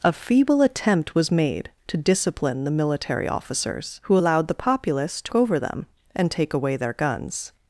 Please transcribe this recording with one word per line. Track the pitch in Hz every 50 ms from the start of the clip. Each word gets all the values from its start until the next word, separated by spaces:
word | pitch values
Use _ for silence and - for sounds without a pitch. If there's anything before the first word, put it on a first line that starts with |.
| -
A | 175
feeble | 160 - - - 240 262 277 262 294 285 285
attempt | 262 - - - 214 202 165 156 - -
was | 165 165 -
made | 170 165 156 143 92 82 - - _ _ _
to | - -
discipline | 160 147 - 185 185 - 185 - - 151 135 123 131 139
the | 143
military | 151 151 151 151 147 139 - - 127 - -
officers | - - - - - 127 - - 110 - - - - - - _
who | - 196
allowed | 185 170 170 160 160 160
the | 160 170
populace | - - 254 262 262 - 190 147 139 143 170 - -
to | _ - -
over | 233 247 226 180 143
them | - - - - - _ _ _ _ _ _
and | - 180 165
take | - - 156 151 -
away | 139 127 139 135
their | 127 127 117 120
guns. | - 151 143 117 - - - - - - - _ _ _